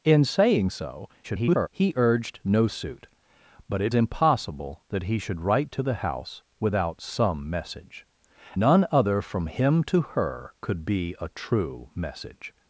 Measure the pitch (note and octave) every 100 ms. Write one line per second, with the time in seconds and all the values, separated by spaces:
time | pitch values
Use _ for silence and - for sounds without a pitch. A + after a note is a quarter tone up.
0 | - D3+ C#3 - A3+ E3+ F#2+ - C#2 C#2
1 | - _ - G2 A#2+ E3 E2 - G3 B2+
2 | A#2+ A#2 A2+ - G2 G#2+ A2+ - D2+ B1+
3 | - _ _ _ _ - - G2 A2 A#2+
4 | A2+ - D#3+ C3 - C#2+ C#2+ D2+ _ G2
5 | F2 A2 - F2 F2 A2+ D3 - C3 A2+
6 | F2 B1+ - - _ _ G#2+ G2 E2+ E2
7 | - - G#2+ D#2 D2 E2+ - - E2+ -
8 | _ _ _ _ - F#2+ A2+ F#3 F#3+ C#3+
9 | G2+ G2+ - G2 E2 - C3 D#3+ - F3+
10 | - - E2+ B1+ B1 _ - F2+ D#2+ G2+
11 | E2+ - D#2 - - A2+ D#2 B1 A#1+ -
12 | D2+ - - - - _